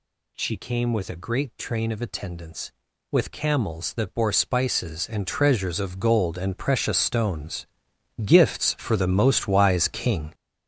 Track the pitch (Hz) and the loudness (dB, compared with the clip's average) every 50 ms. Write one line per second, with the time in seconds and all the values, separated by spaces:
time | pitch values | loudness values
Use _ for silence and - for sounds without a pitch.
0 | _ _ _ _ _ _ _ - - - 113 - - - 120 120 120 120 117 107 | _ _ _ _ _ _ _ -10 -6 -6 -6 -6 -4 -4 -2 0 0 2 0 0
1 | 95 - 87 80 - - 117 127 147 127 _ - - - 120 113 113 113 110 104 | -2 -4 -8 -10 -6 -4 -2 -2 -2 -4 _ -14 -8 -4 -2 -2 -2 -2 -2 -4
2 | 120 110 - - - 92 87 85 85 80 80 - - - _ _ _ _ _ _ | -6 -6 -6 -8 -6 -6 -6 -8 -10 -10 -10 -12 -12 -12 _ _ _ _ _ _
3 | _ _ - 131 - - - - - 151 151 139 110 85 80 82 85 - - - | _ _ -2 -2 -2 -2 -8 -4 -2 0 2 2 0 -2 -4 -6 -8 -6 -4 -4
4 | 110 98 _ 120 113 107 - - - _ - 123 131 127 - - - 90 80 82 | -4 -4 _ 0 0 2 2 0 0 _ 0 0 0 0 -2 -4 -4 -6 -6 -8
5 | - - 113 107 95 - - - 147 147 131 101 92 90 82 92 98 92 90 92 | -6 -4 -2 -4 -2 -2 0 2 4 4 4 4 2 -2 -2 -2 -4 -4 -4 0
6 | 101 113 117 110 92 85 80 87 92 98 92 - - - 135 - - 110 - - | 2 4 4 4 2 0 -2 -2 -2 -2 -4 -2 0 0 0 0 0 -2 0 0
7 | - - - 117 113 104 87 78 73 78 - - - _ _ _ _ _ _ _ | 0 0 0 0 0 0 -2 -4 -6 -8 -10 -10 -12 _ _ _ _ _ _ _
8 | _ _ _ - 107 95 156 180 151 - - - - - - - - - 117 95 | _ _ _ -6 2 6 8 6 6 6 2 -2 -2 -2 -2 -4 -2 0 0 2
9 | 92 92 92 98 110 135 127 - - - 98 98 101 98 92 90 - - - - | 4 2 4 4 4 4 4 2 0 2 4 4 6 4 4 2 0 -2 -4 -2
10 | - 127 107 80 71 78 - _ _ _ _ _ _ | 0 0 0 0 -4 -8 -12 _ _ _ _ _ _